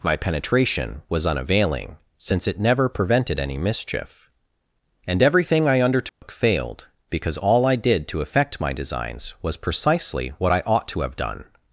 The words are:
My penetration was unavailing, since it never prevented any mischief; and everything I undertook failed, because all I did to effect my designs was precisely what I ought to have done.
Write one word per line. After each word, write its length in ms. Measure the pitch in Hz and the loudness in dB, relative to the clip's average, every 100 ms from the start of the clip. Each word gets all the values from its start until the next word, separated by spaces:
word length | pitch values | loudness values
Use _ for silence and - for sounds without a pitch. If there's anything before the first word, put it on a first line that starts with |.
My 140 | 85 78 | 0 0
penetration 840 | - 78 - 123 131 - 58 60 - | 0 -2 0 2 2 -2 -4 -8 -4
was 160 | 85 | 0
unavailing, 720 | 82 73 64 98 95 67 50 78 _ _ | 0 0 0 2 2 -2 -8 -18 _ _
since 300 | - 92 107 | -2 0 0
it 120 | 90 | 0
never 300 | 107 127 131 | 0 2 0
prevented 500 | - 92 120 127 71 | 0 2 2 0 -2
any 180 | 69 67 | -4 -2
mischief; 720 | 92 113 - - - - _ _ _ _ _ _ _ _ | -2 -2 -4 -6 -8 -20 _ _ _ _ _ _ _ _
and 160 | - - | -4 2
everything 460 | 131 180 175 160 156 | 4 4 2 2 4
I 140 | 131 | 4
undertook 500 | 127 131 - _ - | 4 2 -2 _ -20
failed, 560 | - 117 85 60 53 - _ _ | 0 2 2 -2 -10 -20 _ _
because 280 | 82 82 80 | -4 -2 0
all 280 | 98 120 | 2 4
I 100 | 131 | 4
did 320 | 131 123 95 73 | 2 2 0 0
to 120 | 80 | -4
effect 380 | 73 139 143 - | 0 0 0 -2
my 140 | 73 | -4
designs 600 | 67 65 64 58 57 - - | -4 -4 -4 -6 -6 -8 -6
was 160 | 82 - | -6 -4
precisely 720 | - - 151 170 - 67 64 - | -2 0 2 2 0 -2 -6 -2
what 160 | 90 | 0
I 120 | 87 | 2
ought 220 | - 110 - | 2 0 0
to 120 | 87 | -4
have 140 | 65 | -4
done. 300 | - 60 50 - _ _ | -4 -6 -8 -16 _ _